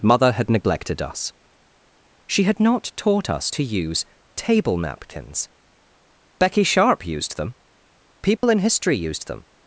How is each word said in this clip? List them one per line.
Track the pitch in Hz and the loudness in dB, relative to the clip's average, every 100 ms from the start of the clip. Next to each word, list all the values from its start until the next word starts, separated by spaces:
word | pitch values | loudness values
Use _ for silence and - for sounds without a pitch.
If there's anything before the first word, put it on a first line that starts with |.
Mother | 104 120 127 | 4 4 4
had | 117 110 | 2 0
neglected | 110 95 80 - 78 | 2 2 -2 -4 -6
us | 76 - - _ _ _ _ _ _ _ _ _ | -6 -8 -12 _ _ _ _ _ _ _ _ _
she | - - | -4 0
had | 190 214 | 0 2
not | 220 240 - | 2 2 -4
taught | - 214 202 - | -4 0 0 0
us | 76 - | -4 -4
to | - | -4
use | 135 104 80 82 - _ _ - | -2 -2 -2 -4 -8 _ _ -8
table | - 226 120 87 | 2 2 2 -2
napkins! | 80 57 - - 57 - - _ _ _ _ _ _ _ _ _ | -2 -6 -14 -14 -10 -10 -10 _ _ _ _ _ _ _ _ _
Becky | 185 - | 2 4
Sharp | 190 185 220 - 87 | 2 4 4 2 -2
used | 76 - - | -6 -6 -6
them. | 78 - _ _ _ _ _ _ | -8 -8 _ _ _ _ _ _
People | - 220 240 | 0 2 2
in | 214 | 2
history | 208 - - 120 | 2 0 0 -2
used | 80 78 - | -2 -6 -10
them. | 55 - _ | -12 -14 _